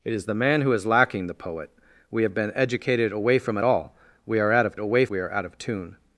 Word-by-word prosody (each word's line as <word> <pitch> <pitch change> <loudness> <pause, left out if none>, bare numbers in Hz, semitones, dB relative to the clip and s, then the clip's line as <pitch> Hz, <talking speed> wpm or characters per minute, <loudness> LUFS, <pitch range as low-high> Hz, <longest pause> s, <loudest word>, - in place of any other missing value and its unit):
It - - -4
is 105 -3 -5
the 110 - -3
man 140 +7 +3
who 135 -2 +2
is 110 -2 -1
lacking, 115 -4 +3
the 85 - -8
poet; 80 - -10 0.4
we 115 0 -1
have 110 -3 0
been 105 0 -2
educated 125 -3 0
away 120 +5 +2
from 115 -3 -4
it 100 - 0
all. - - +1 0.3
We 110 0 -1
are 105 +1 +3
out 120 -2 +5
of - - -9
away. 120 +5 +2
We 100 -2 -4
are 90 - -6
out 100 -3 -3
of 90 - -18
tune." 95 -8 -8
110 Hz, 260 wpm, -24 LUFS, 105-125 Hz, 0.4 s, out